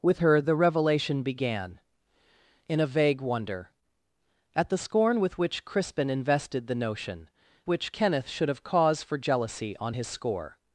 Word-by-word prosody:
With 180 0 +3
her 155 -3 +6
the 160 +2 +2
revelation 155 -4 +3
began 120 -9 -4 0.9
in 160 -1 0
a 155 - +3
vague 145 -1 +3
wonder 110 -8 -5 0.8
at 165 +1 +1
the 190 - +1
scorn 220 +5 +3
with 185 -3 0
which 175 -1 -2
Crispin 160 -8 -2
invested 135 -2 -1
the 125 - -2
notion 105 -8 -5 0.4
which 175 -1 -2
Kenneth 175 - +1
should 160 -3 -2
have 140 -4 -3
cause 155 -3 +3
for 150 - -4
jealousy 115 -7 -2
on 115 +1 -5
his 120 -2 -5
score. - - -6
145 Hz, 155 wpm, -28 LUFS, 120-165 Hz, 0.9 s, her